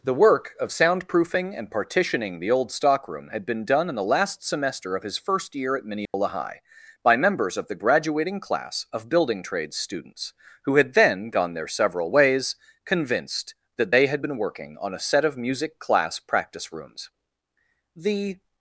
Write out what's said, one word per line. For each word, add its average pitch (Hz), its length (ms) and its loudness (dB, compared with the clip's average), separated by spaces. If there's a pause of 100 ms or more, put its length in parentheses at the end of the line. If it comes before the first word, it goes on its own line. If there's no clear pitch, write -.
The 131 120 -2
work 170 440 4
of 117 100 -2
soundproofing 180 880 0
and 107 120 -10
partitioning 107 720 -2
the 90 100 -4
old 127 220 2
stockroom 92 560 0
had 98 180 -8
been 113 200 -4
done 143 220 2
in 160 60 -6
the 107 100 -2
last 156 400 0
semester 135 520 -4
of 92 80 -4
his 101 160 -6
first - 340 -2
year 135 220 -2
at 131 100 -8
Mineola 101 440 -4
High, 71 320 -8 (420)
by 117 140 6
members 135 380 0
of 95 120 -4
the 104 80 -8
graduating 156 640 0
class - 520 -6
of 113 180 -6
building 120 340 2
trades 80 340 -6
students, - 560 -10 (320)
who 139 120 4
had 131 180 4
then 113 340 4
gone 90 240 0
their 80 140 -6
several 87 420 0
ways 135 460 4 (280)
convinced 120 680 -2 (240)
that 107 160 0
they 131 160 6
had 139 160 -2
been 139 160 -6
working 78 440 -6
on 98 120 -6
a 85 80 -8
set 143 240 2
of 139 140 -2
music 131 400 -6
class 85 400 0
practice - 520 -4
rooms. 69 380 -14 (840)
The 202 460 -4 (200)